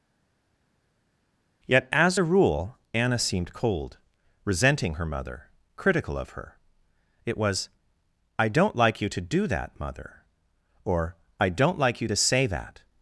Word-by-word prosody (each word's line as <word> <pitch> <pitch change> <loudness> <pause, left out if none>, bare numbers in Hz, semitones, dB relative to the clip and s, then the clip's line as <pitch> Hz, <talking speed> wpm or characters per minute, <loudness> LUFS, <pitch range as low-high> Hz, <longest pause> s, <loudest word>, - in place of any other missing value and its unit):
Yet 130 0 +5
as 175 +6 +5
a 195 - +4
rule, 160 - +2 0.2
Anna 120 +1 +1
seemed 90 -5 -1
cold, 90 - -4 0.5
resenting 105 - +2
her 85 - -6
mother, 65 -5 -9 0.3
critical 70 - 0
of 65 - -8
her. - - -15 0.7
It - - -3
was: 100 -3 -1 0.7
"I 110 - +4
don't 165 - +2
like 115 -3 +3
you 105 - -1
to 100 - -6
do 170 - -1
that, - - -5
mother," - - -12 0.6
or, 85 0 -2 0.2
"I 95 - +2
don't 175 - +1
like 130 -4 +1
you 115 - -2
to 105 -2 -2
say 130 +6 +4
that." - - -8
110 Hz, 145 wpm, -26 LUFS, 90-130 Hz, 0.7 s, Yet